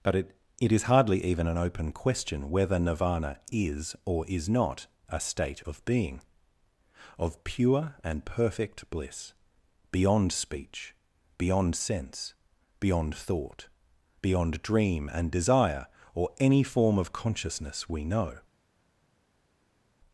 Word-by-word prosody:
But 100 - +3
it 95 0 -2 0.2
it 120 -3 +3
is 110 -1 +5
hardly 120 -7 +6
even 85 -2 +1
an 85 +1 0
open 85 -2 -2
question 125 - -2
whether 95 0 +3
Nirvana 85 -4 0
is 80 -8 -2
or 85 -4 -1
is 90 -4 -3
not 115 +2 +1 0.2
a - - -5
state - - -3
of 75 - -11
Being; 110 - 0 1.0
of 85 0 -4
pure 130 - +2
and 80 -3 -5
perfect 115 -3 -2
bliss, - - -8 0.6
beyond 95 -1 +4
speech, 70 -2 -5 0.4
beyond 90 -2 +2
sense, 65 - -3 0.5
beyond 85 -6 +1
thought, - - -6 0.5
beyond 85 -4 +1
dream 95 -9 +1
and 85 0 -2
desire 90 - +3 0.3
or 85 +1 -1
any 135 0 +7
form 110 -5 +4
of 90 -3 -1
consciousness 115 -3 -4
we 80 -2 -5
know. 110 +7 -2
90 Hz, 120 wpm, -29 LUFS, 80-110 Hz, 1.0 s, any